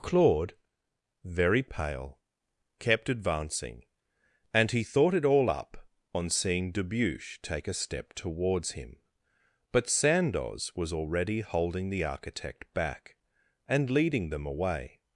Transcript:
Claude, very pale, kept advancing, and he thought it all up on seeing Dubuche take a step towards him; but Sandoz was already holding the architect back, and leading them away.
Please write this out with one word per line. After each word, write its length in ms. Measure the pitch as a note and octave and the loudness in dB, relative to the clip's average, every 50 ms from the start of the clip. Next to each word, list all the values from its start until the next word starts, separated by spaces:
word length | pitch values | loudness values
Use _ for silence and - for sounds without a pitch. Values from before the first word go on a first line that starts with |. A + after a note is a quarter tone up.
Claude, 540 | - - F3 F3+ F3 B2+ E2 D2+ E2 - - _ _ _ _ _ _ _ _ _ _ _ _ _ - | -4 2 4 6 8 8 6 4 0 -4 -8 _ _ _ _ _ _ _ _ _ _ _ _ _ -12
very 400 | F#2 E2+ F2 F2 F2+ G#2 B2+ C3 | -6 0 2 4 4 4 2 0
pale, 560 | - - - D#2+ D2 C#2+ C2 C2+ C#2 - _ _ _ _ _ _ _ _ _ _ _ _ _ | -2 -6 -4 -4 -4 -4 -6 -8 -12 -14 _ _ _ _ _ _ _ _ _ _ _ _ _
kept 300 | - A#2 A2+ A2+ - - | 0 0 0 0 0 -4
advancing, 760 | B2+ A2+ F#2 F#2 D#2+ D#2 D#2 D2+ - - - A#1+ A1+ A#1 - _ _ _ _ _ _ _ _ _ _ _ _ _ - | -4 -2 0 -2 -2 -2 -4 -6 -6 -8 -8 -8 -12 -14 -20 _ _ _ _ _ _ _ _ _ _ _ _ _ 2
and 180 | A2 A2+ A2 | 2 2 4
he 120 | - A#2+ G#2+ | 2 -2 -2
thought 300 | - - C#3 D3 F3+ F#3+ | 2 4 4 4 6 4
it 120 | F3 C#3 | 2 4
all 240 | C#3 C#3 C#3+ C3 G#2 | 6 6 6 6 4
up 380 | D2+ C#2 - _ - - - - _ _ _ _ - | 0 -2 -6 _ -16 -18 -18 -20 _ _ _ _ -4
on 160 | F2 F2 E2 | -2 -2 0
seeing 420 | - - - G2 F2+ F2+ F#2 F#2 | -2 0 0 0 0 0 0 -2
Dubuche 680 | F2 G#2 F#2+ F2 G#2+ A#2 A#2+ F2+ C2+ - - - - - | -2 -4 -4 -2 -2 0 0 0 -2 -4 -10 -14 -16 -14
take 260 | - - E2 D2+ - | -8 -6 -6 -6 -4
a 60 | G#2 F2+ | -6 -6
step 400 | - - - D2 C2+ - _ - | -6 -6 -6 -6 -8 -8 _ -14
towards 580 | - - F2+ D#2+ E2 F2+ F#2 F#2+ F2+ D#2+ - | -8 -8 -6 -4 0 0 2 2 0 -2 -4
him; 260 | - - B1+ B1 - _ _ _ _ _ _ _ _ _ _ _ _ _ _ _ | -8 -8 -14 -14 -18 _ _ _ _ _ _ _ _ _ _ _ _ _ _ _
but 180 | - B2 A#2+ - | 0 0 2 2
Sandoz 840 | - - - D3 D#3+ F3+ F3+ C#3+ F2+ D2+ B1+ A1 G#1 - - - _ | 0 4 4 4 4 4 2 2 0 -2 -4 -4 -6 -8 -10 -8 _
was 160 | F2+ E2+ D#2+ | -4 -4 -2
already 500 | E2+ D#2 D#2 D#2 E2 F2 F2+ G2 A2 A2 | -2 -4 -2 0 0 0 0 0 -2 -4
holding 480 | G#2 - - E2+ E2+ F2 E2+ F#2 F#2+ F#2+ | -4 -2 0 0 0 0 -2 -4 -4 -2
the 140 | G2 F#2 D#2+ | -2 -2 -2
architect 720 | D2 C2+ - - - - - - C#2+ - _ - _ _ | -2 -4 -6 -10 -12 -12 -10 -10 -10 -12 _ -20 _ _
back, 420 | F2+ E2 D2 B1+ - _ - _ _ _ _ _ _ _ _ _ _ _ | -2 -2 -2 -4 -8 _ -20 _ _ _ _ _ _ _ _ _ _ _
and 220 | - C3 C#3+ C#3+ B2 | -2 0 0 0 2
leading 400 | B2+ D3 E3 E3 D3+ A#2+ F2 D#2 | 2 2 2 2 0 -2 -2 -2
them 160 | D2+ D2 D2 | -4 -4 -4
away. 560 | C#2+ C#2 D2+ F2+ F#2 E2 D2 B1 - - _ _ _ _ | -6 -4 -2 0 0 -2 -2 -6 -10 -16 _ _ _ _